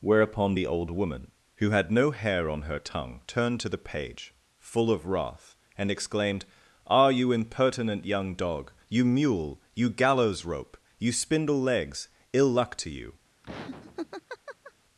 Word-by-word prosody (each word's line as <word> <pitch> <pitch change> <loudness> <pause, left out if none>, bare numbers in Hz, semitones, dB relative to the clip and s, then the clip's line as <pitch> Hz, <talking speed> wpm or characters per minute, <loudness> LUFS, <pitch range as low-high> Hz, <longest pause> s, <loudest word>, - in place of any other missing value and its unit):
Whereupon 105 -1 +3
the 95 -1 0
old 85 0 -2
woman, 100 +4 -4 0.2
who 105 -1 +1
had 100 0 +3
no 125 +7 +5
hair 100 - -1
on 75 -1 -5
her 75 -1 -5
tongue, 60 -2 -8
turned 120 0 0
to - - -3
the - - -4
page, - - -9 0.3
full 115 -1 0
of 90 -6 -1
wrath, 95 -1 -5 0.2
and 100 0 -1
exclaimed, 100 -1 -2 0.4
"Ah, 135 0 +8
you 125 -1 +3
impertinent 115 -1 0
young 95 -2 -2
dog, 90 -1 -4 0.2
you 120 +4 +3
mule, 120 - +1 0.2
you 120 +2 +2
gallows 125 - +3
rope, - - -8 0.2
you 115 +4 +1
spindle 150 +3 +1
legs! 125 - -1 0.2
Ill 135 +2 +5
luck 125 -1 +1
to - - -5
you! - - -13
110 Hz, 150 wpm, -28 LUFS, 95-125 Hz, 0.4 s, Ah